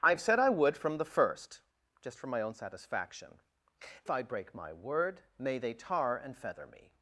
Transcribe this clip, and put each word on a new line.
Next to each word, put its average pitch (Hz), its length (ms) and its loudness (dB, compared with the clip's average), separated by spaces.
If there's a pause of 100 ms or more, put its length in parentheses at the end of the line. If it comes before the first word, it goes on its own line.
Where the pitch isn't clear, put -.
I 156 60 8
have 175 120 4
said - 180 4
I 170 100 6
would 151 260 6
from 156 220 -2
the 156 80 -2
first, - 560 2 (400)
just - 160 -12
for - 80 -12
my 123 160 -2
own 110 140 -4
satisfaction: - 840 -8 (680)
I 131 140 0
break 107 320 -8
my 82 180 -10
word, 151 500 -4 (140)
may 131 220 -4
they 117 160 -4
tar 127 420 -2
and 135 220 -12
feather 76 300 -10
me! - 340 -20